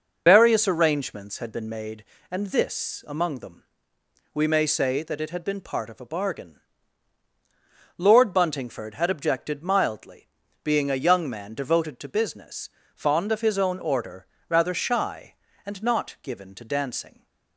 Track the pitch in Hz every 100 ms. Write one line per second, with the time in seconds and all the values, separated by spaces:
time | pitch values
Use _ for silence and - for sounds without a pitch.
0 | _ _ 175 202 233 220 - 165 165 147
1 | 131 104 101 - 117 113 110 110 110 107
2 | - _ _ 185 202 262 - - - -
3 | - 151 175 131 101 85 _ _ _ _
4 | _ _ _ 151 156 156 151 - 131 135
5 | 160 151 156 175 180 196 - 131 110 113
6 | 123 170 196 147 90 76 _ _ _ _
7 | _ _ _ _ _ _ _ _ _ -
8 | 185 226 233 180 170 143 120 - 110 104
9 | 175 165 156 131 - 143 170 196 139 107
10 | 98 90 _ _ _ _ 151 151 143 135
11 | 151 180 156 107 101 110 131 165 160 127
12 | 139 208 214 - 80 - - _ _ _
13 | 147 156 202 214 226 196 190 185 165 131
14 | 95 92 _ _ _ 165 170 175 - 240
15 | 113 82 - _ _ _ - 202 220 226
16 | - - - 104 95 98 113 143 139 -
17 | - _ _ _ _